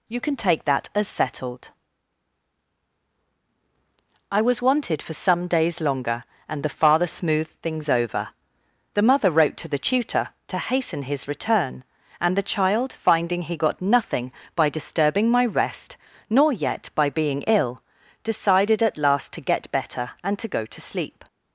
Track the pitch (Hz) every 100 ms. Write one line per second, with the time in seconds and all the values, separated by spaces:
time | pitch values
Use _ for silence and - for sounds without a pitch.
0 | _ 240 - 285 196 160 - 135 - 202
1 | 208 - 131 - 127 123 - _ _ _
2 | _ _ _ _ _ _ _ _ _ _
3 | _ _ _ _ _ _ _ _ _ _
4 | _ _ _ 202 226 247 247 294 - 156
5 | - 165 - 175 180 165 165 - 147 135
6 | 123 117 - _ - 151 147 - 151 156
7 | 170 - 170 156 156 _ 165 160 151 123
8 | 120 104 107 _ _ _ _ _ _ -
9 | 220 269 196 156 151 - 151 139 - 254
10 | 233 123 120 _ - 180 - 269 - 147
11 | 131 143 - 147 - 220 135 127 - _
12 | _ - 175 185 190 - 190 214 262 -
13 | - 165 170 175 151 160 160 - 185 233
14 | - 131 127 - - - 151 156 - -
15 | 151 170 226 240 247 143 120 - - -
16 | _ - _ 233 302 208 139 - - -
17 | 147 156 151 139 - 214 123 127 _ _
18 | _ _ - - - 190 202 214 220 -
19 | 147 139 - - 139 165 - 135 - -
20 | 123 - 196 202 202 123 110 - - 190
21 | 156 _ - _ _